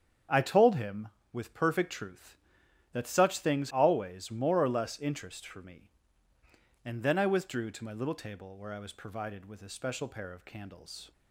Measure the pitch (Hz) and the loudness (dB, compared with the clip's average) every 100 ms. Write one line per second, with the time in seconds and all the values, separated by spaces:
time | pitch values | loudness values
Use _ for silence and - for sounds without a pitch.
0 | _ _ - 139 135 190 240 175 104 101 | _ _ 2 2 6 8 8 6 -4 -6
1 | 107 _ _ 120 110 - 160 160 175 - | -10 _ _ -8 -8 2 2 2 -2 -4
2 | 98 90 - - _ _ _ _ _ 120 | -10 -12 -20 -20 _ _ _ _ _ -6
3 | 120 - 185 - 160 143 139 131 151 151 | 2 4 4 4 0 0 0 4 6 6
4 | 95 92 - 113 139 180 135 120 110 - | -2 -10 -10 -2 2 4 2 2 -2 -4
5 | 147 147 92 - - 98 90 82 98 _ | -4 -4 -10 -14 -14 -16 -18 -20 -20 _
6 | _ _ _ _ _ - _ _ 120 117 | _ _ _ _ _ -20 _ _ -8 0
7 | 123 170 202 190 180 123 110 - 110 107 | 2 4 4 2 0 -4 -4 -8 -10 -4
8 | 139 160 - 98 95 98 104 104 101 - | -4 -4 -8 -12 -14 -12 -8 -8 -10 -12
9 | 110 107 107 101 95 101 101 - 131 123 | -10 -6 -6 -8 -14 -16 -14 -6 -4 -4
10 | 131 113 92 90 - 110 101 87 - - | -6 -6 -10 -12 -14 -12 -12 -14 -16 -16
11 | - _ _ | -16 _ _